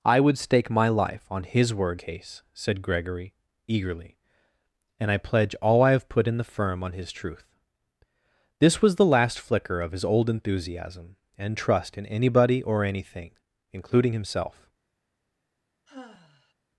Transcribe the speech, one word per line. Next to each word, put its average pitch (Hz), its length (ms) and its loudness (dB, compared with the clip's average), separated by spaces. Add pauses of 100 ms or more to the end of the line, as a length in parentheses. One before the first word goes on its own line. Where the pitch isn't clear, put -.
"I 120 160 4
would 139 180 4
stake - 320 0
my 113 180 2
life 107 440 -2
on 95 120 -6
his 120 300 2
word 90 280 -2
case," - 480 -14 (100)
said 98 300 -6
Gregory, 90 500 -4 (340)
eagerly, 92 520 -4 (800)
"and 107 120 -2
I 101 60 2
pledge 107 380 0
all 113 260 4
I 131 120 6
have 131 160 -2
put 117 180 0
in 117 100 -2
the 117 140 -8
firm 92 320 -4
on 90 100 -6
his 90 180 -12
truth." - 360 -12 (1120)
This 160 240 4
was 190 140 4
the 202 100 6
last 123 320 2
flicker 95 420 -4
of 82 100 -6
his 90 140 -6
old 110 240 2
enthusiasm 90 880 -6 (200)
and 104 200 -6
trust - 400 -2
in 101 100 -10
anybody 123 540 2
or 107 240 -2
anything, 95 460 -8 (420)
including 120 400 0
himself. - 580 -8 (2000)